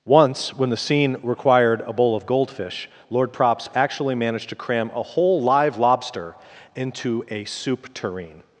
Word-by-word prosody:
Once 145 -2 +4
when 130 -2 0
the 115 - -1
scene 145 0 +2
required 120 -1 +3
a 115 - -7
bowl 120 -2 +3
of 105 - -6
goldfish, 130 -7 -3 0.2
Lord 125 +1 +1
Props 120 -3 +1
actually 135 +1 0
managed 115 -1 -3
to - - -9
cram 115 -3 -2
a - - -3
whole 180 -1 +1
live 140 +4 +3
lobster 120 -7 0 0.4
into 125 -2 -4
a 105 -1 -7
soup 125 +3 -6
tureen. 85 -4 -9
125 Hz, 160 wpm, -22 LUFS, 115-135 Hz, 0.4 s, Once